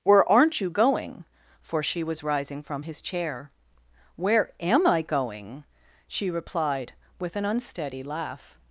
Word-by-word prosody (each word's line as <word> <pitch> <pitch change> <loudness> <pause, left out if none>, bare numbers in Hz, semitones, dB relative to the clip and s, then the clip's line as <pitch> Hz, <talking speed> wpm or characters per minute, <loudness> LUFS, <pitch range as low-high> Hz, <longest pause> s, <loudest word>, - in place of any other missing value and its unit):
Where 200 0 +8
aren't 260 - +6
you 190 -3 -1
going?" 225 +10 +1 0.4
for 155 -2 -3
she 170 +2 0
was 160 -1 -5
rising 145 -1 -2
from 145 -1 -7
his 160 -1 -9
chair." 150 -6 -5 0.6
Where 205 +6 +2
am 245 - +4
I 165 - +5
going?" 130 -3 -4 0.4
she 195 - -2
replied, 155 -6 -3 0.3
with 175 0 -5
an 205 - -1
unsteady 175 - -4
laugh. 150 - -8
160 Hz, 145 wpm, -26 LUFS, 145-195 Hz, 0.6 s, Where